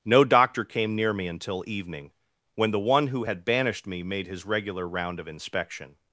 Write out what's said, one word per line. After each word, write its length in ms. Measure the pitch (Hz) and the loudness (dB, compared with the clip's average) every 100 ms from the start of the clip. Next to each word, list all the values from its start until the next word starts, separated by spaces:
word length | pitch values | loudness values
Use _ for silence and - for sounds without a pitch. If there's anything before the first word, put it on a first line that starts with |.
No 200 | 110 123 | 6 6
doctor 420 | 135 127 127 - | 8 6 6 0
came 300 | 107 120 110 | -4 -2 -2
near 180 | 110 110 | 0 0
me 140 | 101 90 | 0 -4
until 360 | 85 - 92 90 | -6 -6 -6 -6
evening, 440 | 101 87 76 71 _ _ _ _ | -8 -8 -12 -14 _ _ _ _
when 160 | - 110 | -2 0
the 80 | 104 | 2
one 280 | 107 139 143 | 4 2 2
who 180 | 127 | -2
had 220 | 110 92 | -4 -4
banished 400 | 87 123 131 104 | 0 0 0 -2
me 160 | 101 90 | -8 -8
made 240 | 90 98 90 | -6 -6 -6
his 180 | 95 | -10
regular 420 | 92 107 101 92 90 | -2 -2 -2 -6 -4
round 320 | 90 87 87 | -4 -4 -6
of 80 | 80 | -10
inspection. 680 | 76 - 95 82 - - 76 _ | -12 -6 -4 -4 -10 -16 _ _